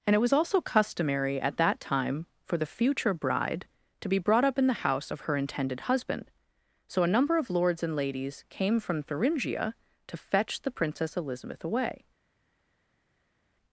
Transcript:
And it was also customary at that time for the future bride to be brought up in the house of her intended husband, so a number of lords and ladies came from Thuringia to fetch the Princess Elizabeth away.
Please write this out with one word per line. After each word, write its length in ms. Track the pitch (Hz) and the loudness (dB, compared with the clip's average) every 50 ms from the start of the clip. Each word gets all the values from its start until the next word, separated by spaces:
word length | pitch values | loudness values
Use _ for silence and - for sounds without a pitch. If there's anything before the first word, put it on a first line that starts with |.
| _ | _
And 100 | - 208 | 4 2
it 40 | 208 | 4
was 140 | 233 240 277 | 4 4 4
also 280 | 285 330 - - 359 | 2 2 2 0 0
customary 760 | - - - 214 208 - - - 165 143 139 139 135 135 139 135 | 0 4 2 2 2 2 -2 -2 0 0 2 2 0 0 -2 0
at 180 | 123 139 143 | -2 -2 0
that 220 | - 165 180 - - | 2 2 2 2 -2
time 460 | - - 139 135 127 123 135 151 170 _ _ _ _ | -2 -2 0 0 0 0 -2 -4 -6 _ _ _ _
for 120 | - 175 | -4 -2
the 80 | 160 156 | -2 -2
future 480 | - - - 233 262 277 - - 220 180 | -4 -2 0 0 0 2 0 0 -2 -2
bride 520 | 156 - 131 131 - - - - 180 - _ _ _ _ _ _ _ | 0 -2 -2 0 0 -2 -2 -4 -6 -8 _ _ _ _ _ _ _
to 80 | - 180 | -2 0
be 80 | 190 | 0
brought 280 | 196 175 - 214 233 254 | 2 4 4 4 6 4
up 120 | 277 262 | 4 2
in 100 | - 262 | 2 2
the 140 | 262 247 - | 2 2 0
house 300 | - - 135 135 - - | 0 0 0 0 -2 -6
of 120 | 147 147 | -8 -6
her 140 | - - 147 | -2 -2 0
intended 460 | 143 139 139 - - 135 135 135 131 | 0 0 -2 -2 -2 -2 -2 -2 -4
husband, 500 | - - 254 262 - - - 73 - - _ _ _ _ _ _ _ _ _ _ _ | 0 0 0 0 0 -4 -6 -6 -6 -14 _ _ _ _ _ _ _ _ _ _ _
so 160 | _ - 190 175 | _ 0 2 2
a 40 | |
number 300 | 175 185 226 285 285 330 | 4 4 2 2 2 2
of 120 | 330 269 - | 0 0 0
lords 340 | 175 175 175 180 170 170 170 | 0 2 2 2 2 0 -2
and 120 | 165 156 | -2 0
ladies 480 | 147 143 139 131 131 135 139 - - - _ | -2 -2 -2 -2 -4 -6 -6 -8 -10 -20 _
came 300 | - - 190 196 226 226 | -4 -2 0 0 0 0
from 240 | - - 170 151 147 | 0 -2 -2 -2 -2
Thuringia 720 | - 147 147 202 285 339 277 - 139 113 - - 220 - _ _ _ _ _ _ | -4 -4 0 0 0 0 0 -2 -4 -2 -2 -4 -4 -6 _ _ _ _ _ _
to 100 | - - | -12 -12
fetch 460 | - - _ - 190 165 - - - - | -12 -4 _ 0 0 2 0 -8 -6 -6
the 80 | 269 | -6
Princess 440 | - - - 156 147 - 160 160 - | -2 -2 -4 -4 -2 -4 -6 -4 -4
Elizabeth 480 | 180 156 139 127 127 - - 139 - - | -6 -4 -4 -8 -8 -8 -12 -12 -8 -6
away. 420 | 160 202 254 254 - - - _ _ _ _ _ _ _ _ _ _ _ _ _ _ _ _ _ _ _ _ _ _ _ _ _ _ _ _ _ _ _ _ _ _ | -4 -4 -2 -4 -4 -6 -10 _ _ _ _ _ _ _ _ _ _ _ _ _ _ _ _ _ _ _ _ _ _ _ _ _ _ _ _ _ _ _ _ _ _